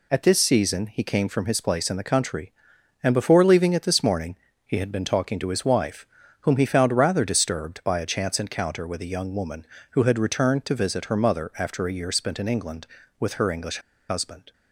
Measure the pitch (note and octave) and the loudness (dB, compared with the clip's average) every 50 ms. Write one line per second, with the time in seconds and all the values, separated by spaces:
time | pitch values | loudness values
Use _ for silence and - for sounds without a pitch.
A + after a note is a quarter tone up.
0 | _ _ C#3 C3 - F3+ F#3+ - - - C#3+ A2 G2+ F2+ F#2 F2+ G#2+ G#2+ - - | _ _ -2 4 4 4 4 4 4 4 4 4 4 2 0 -2 -4 -4 -4 -6
1 | A2+ - - G#2 G2+ F#2+ - A2+ F#2 G#2+ G#2+ - - G#2+ F2 E2+ - - G2 F#2+ | -4 0 0 0 0 0 -2 -4 -4 -2 -4 -2 0 -2 -2 -2 -2 -4 -4 -6
2 | G2 - - C3 B2+ - - E2 D#2 - _ _ _ _ _ _ _ _ _ _ | -2 0 0 0 0 -2 -8 -8 -10 -12 _ _ _ _ _ _ _ _ _ _
3 | - C3 B2 C3 - - E3 F3 F3+ F#3+ F#3+ F3+ F3+ F3 F3 E3+ - F#3 D#3+ - | 0 2 2 2 6 6 6 8 8 8 6 6 6 2 0 0 0 0 0 2
4 | - A2+ F#2 D#2+ D#2+ F2 F2+ _ _ _ _ _ _ _ - G2+ F#2+ G2+ G2+ F#2+ | 2 2 2 0 -2 -6 -10 _ _ _ _ _ _ _ -4 -4 -2 -4 -4 -6
5 | F#2+ - - G2 F2+ - A2+ F2 F2+ F#2 F#2 F#2 - C3+ B2+ A2 D#2+ C#2 - - | -2 0 0 0 0 -2 -6 -4 -4 -4 -4 -2 0 0 0 0 0 -4 -8 -16
6 | - _ _ - - - _ _ - D#3+ C#3 B2+ C3+ - - C3+ C3 B2 B2 B2 | -20 _ _ -20 -20 -20 _ _ 0 0 2 2 2 2 4 4 4 4 4 2
7 | C3+ E3+ F#3 E3+ A2+ F#2 F#2+ - - - F#2+ D#2+ D#2 D#2+ E2+ - _ F#2+ F2+ F2 | 2 2 2 0 -2 0 0 0 0 0 -4 -6 -6 -10 -12 -6 _ -2 -2 -2
8 | E2 E2 - - G2 F#2+ - - G#2+ G2+ - - F#2+ D#2+ - - E2+ E2+ F2 F2 | -4 -4 -4 -4 -4 -4 -4 -4 -6 -6 -6 -6 -6 -4 -6 -8 -8 -8 -8 -8
9 | F#2 F2 F#2 F2+ F#2 F#2+ F#2 G2+ F#2+ D#2+ D2 E2 - _ - - - _ - C#3 | -8 -8 -6 -6 -6 -6 -6 -6 -6 -6 -8 -12 -14 _ -20 -20 -20 _ 0 2
10 | A#2 B2+ A#2+ A2+ A2 G#2+ - - C3+ B2+ C3+ C#3 - - D3 A#2+ G2 F2+ - F#2 | 2 4 2 2 0 -2 0 0 2 2 2 0 -2 -4 -2 0 0 -2 -2 -6
11 | - - A2 G#2 A2+ A#2 F#2 E2 D#2 - - - F#2 F2 - - F#2 F2+ F#2+ F2+ | -4 -2 0 2 2 2 2 0 -4 -10 -6 -6 -6 -6 -4 -6 -6 -4 -4 -6
12 | F2 F2+ - - - G#2 D#2+ - G2 G#2+ A#2+ A2+ F2 D#2+ D#2+ E2 - _ - - | -6 -4 -6 -4 -4 -4 -6 -4 -4 -2 -4 -4 -4 -8 -12 -12 -14 _ -20 -20
13 | - _ _ _ A#2+ G#2 - - A#2 F#2+ E2+ E2+ E2+ E2 - - - _ _ _ | -20 _ _ _ -4 -4 -2 -2 -2 -2 -2 -4 -6 -8 -10 -10 -12 _ _ _
14 | _ - F#2 F2+ - - - F#2 _ - _ _ _ _ | _ -6 -6 -6 -6 -10 -12 -20 _ -20 _ _ _ _